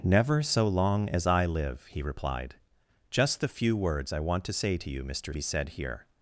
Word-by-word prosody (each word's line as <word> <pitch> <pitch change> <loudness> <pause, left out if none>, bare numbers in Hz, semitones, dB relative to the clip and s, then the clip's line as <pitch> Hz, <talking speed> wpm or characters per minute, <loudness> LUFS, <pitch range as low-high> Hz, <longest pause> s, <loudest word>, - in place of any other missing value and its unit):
"Never 115 +12 +5
so 130 -7 +4
long 100 +2 +2
as 90 0 0
I 90 0 +5
live," 75 -7 -3
he - - -8
replied. 65 -3 -5 0.6
"Just 135 +4 +3
the 150 - +1
few 115 -3 +1
words 75 -8 -1
I - - -2
want 90 +4 -1
to 105 - -4
say 95 -1 +1
to 85 -3 -7
you, 65 -1 -6
Mister 65 +2 -6
Be 75 0 -6
said 75 0 -1
here. 65 -6 -8
90 Hz, 210 wpm, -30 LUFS, 70-105 Hz, 0.6 s, Never